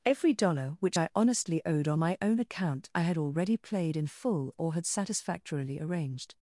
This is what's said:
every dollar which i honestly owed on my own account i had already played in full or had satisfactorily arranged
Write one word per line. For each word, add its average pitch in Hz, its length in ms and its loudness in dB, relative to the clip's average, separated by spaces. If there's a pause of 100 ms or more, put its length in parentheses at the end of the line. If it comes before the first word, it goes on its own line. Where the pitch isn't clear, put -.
every 277 300 4
dollar 156 460 0
which 180 200 2
i 165 200 2
honestly 208 500 2
owed 151 220 2
on 151 120 2
my 165 240 2
own 226 200 2
account 175 520 -4
i 175 100 0
had 170 140 0
already 160 380 0
played 170 400 -2
in 151 120 0
full 156 500 -2
or 160 160 -2
had 170 120 -4
satisfactorily 160 920 -4
arranged 156 560 -4 (180)